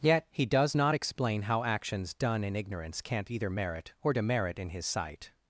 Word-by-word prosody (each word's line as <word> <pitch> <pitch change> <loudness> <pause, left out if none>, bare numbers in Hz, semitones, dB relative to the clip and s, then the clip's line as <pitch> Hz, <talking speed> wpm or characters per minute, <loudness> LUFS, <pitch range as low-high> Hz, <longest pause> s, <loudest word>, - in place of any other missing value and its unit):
Yet 160 +1 +6
He 140 - +1
does 140 +4 +4
not 150 +1 +5
explain 120 -7 0
how 115 +2 +1
actions 105 -6 -2
done 115 -3 0
in 100 0 -3
ignorance 90 -6 -5
can't 110 -3 -4
either 115 -4 -2
merit 90 -4 -4
or 150 - +4
demerit 110 -7 +1
in 95 -3 -6
His 85 -1 -6
sight. - - -3
110 Hz, 195 wpm, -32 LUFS, 95-130 Hz, -, Yet